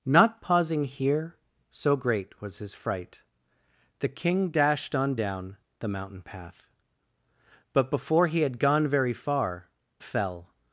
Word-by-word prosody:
Not 225 +12 +6
pausing 165 -4 +2
here, 140 +4 -1 0.3
so 145 -1 +1
great 120 -7 -2
was 100 -1 -8
his 100 -1 -9
fright, 90 -2 -6 0.8
the - - 0
King 185 +2 0
dashed 150 -1 +2
on 135 0 +1
down 100 -4 -4 0.2
the 115 - -3
mountain 95 -1 -7
path, 90 -2 -14 1.1
but 135 0 +3
before 160 +4 +3
he 165 0 +1
had 125 -5 -1
gone 150 +2 +4
very 135 -3 +2
far 90 -12 -3 0.3
fell. 90 -3 -4
135 Hz, 135 wpm, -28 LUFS, 100-155 Hz, 1.1 s, Not